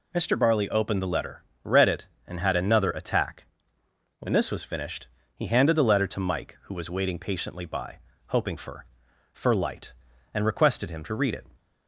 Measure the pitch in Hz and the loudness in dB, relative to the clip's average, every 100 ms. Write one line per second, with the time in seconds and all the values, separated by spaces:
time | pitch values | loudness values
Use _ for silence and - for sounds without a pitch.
0 | _ 175 - 113 117 110 101 110 107 101 | _ -4 -2 2 4 4 2 0 0 0
1 | 92 82 73 - _ _ 98 131 113 82 | 0 -2 -4 -12 _ _ 2 6 6 2
2 | - _ - 87 98 90 95 110 92 90 | -6 _ -10 -2 0 2 2 2 2 -2
3 | - 92 76 - _ _ _ _ _ _ | -2 0 -2 -8 _ _ _ _ _ _
4 | _ _ - 147 233 92 - 80 73 - | _ _ -2 0 0 -4 -6 -8 -6 -10
5 | - _ _ _ 98 120 143 156 120 101 | -14 _ _ _ 0 2 4 4 4 4
6 | 98 - 92 76 60 - - 90 82 90 | 2 -2 -2 -4 -6 -20 -10 -8 -4 -2
7 | 95 85 - 92 - 87 87 71 60 - | -2 -4 -4 -4 -6 -8 -8 -8 -8 -16
8 | - _ _ 123 104 80 - - - _ | -20 _ _ -2 -2 -6 -10 -14 -20 _
9 | _ _ _ - 127 107 78 - - - | _ _ _ -2 2 2 0 -6 -16 -18
10 | _ _ _ 107 107 - 151 - 87 82 | _ _ _ 0 0 4 4 4 -4 -8
11 | 78 110 135 69 - - _ _ | -6 -2 -2 -4 -12 -20 _ _